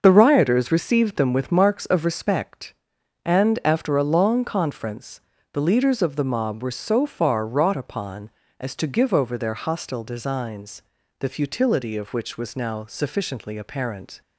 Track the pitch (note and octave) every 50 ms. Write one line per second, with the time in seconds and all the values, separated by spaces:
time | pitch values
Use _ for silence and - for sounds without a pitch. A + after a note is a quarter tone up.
0 | - F#3+ F#3 G3+ A3 C#4 D4+ A3+ C#3+ A#2+ A#2+ B2 B2 - E3 E3+ - - A#3 A#3
1 | A#3 G#3 - - C#3 B2+ B2+ C3 C3+ - E3+ F3 G3 G3+ G3+ - - - - E3
2 | D3+ E3+ D#3+ - - - F#3+ C#3 F#2+ _ - _ - - _ _ _ _ _ _
3 | _ _ _ _ _ E3+ F3 F#3 G#3 A3 A3+ - - D3+ D#3+ D#3+ - - C#3+ C#3+
4 | C#3+ D3 D#3 E3+ F#3+ G#3+ A#3 B3 A#3+ - - G3+ E3+ D3 - - - A2 G#2 A#2+
5 | - - - - _ _ _ _ _ _ - C#3+ D3 E3 G#3 B3 B3+ C4+ C4 -
6 | F3+ D3 C#3+ D3+ C#3 C3 B2+ A#2 A2+ A2 G#2+ A2+ B2+ B2+ B2 - - - G#3+ A#3+
7 | D4 C#4+ - - E3+ C#3+ A#2+ A2 A2 A2+ A#2+ C#3+ D#3 F#3+ G3 D3 - - - A2+
8 | G2+ G2 F#2 G#2 G#2 A2 _ _ _ _ _ _ - - - - E3 C#3+ B2+ G#3+
9 | C4 B3 G#3+ D3+ C3 A2+ B2 A2+ A#2+ A2 A2 - - D#3+ D#3+ E3 - - C3 A#2
10 | A2+ A2+ A#2+ A#2+ - C#3 C3+ C3 B2 A2+ A2 G2+ G#2 G2+ - - _ _ _ _
11 | _ _ _ _ - C3+ - - D3 C#3 - - B3+ B3+ G3 C3+ A#2+ A2+ A2 G#2
12 | G#2 - - A#2+ A2 - - - A#2+ - - C3 B2 A2+ A2 G#2+ A2 - - -
13 | D3+ C3 - G3+ F#3+ - C3+ A2+ - G#2+ G#2+ G#2+ G#2 - - C#3 C3 A#2+ G#2 G2
14 | F#2 - - - _ _ _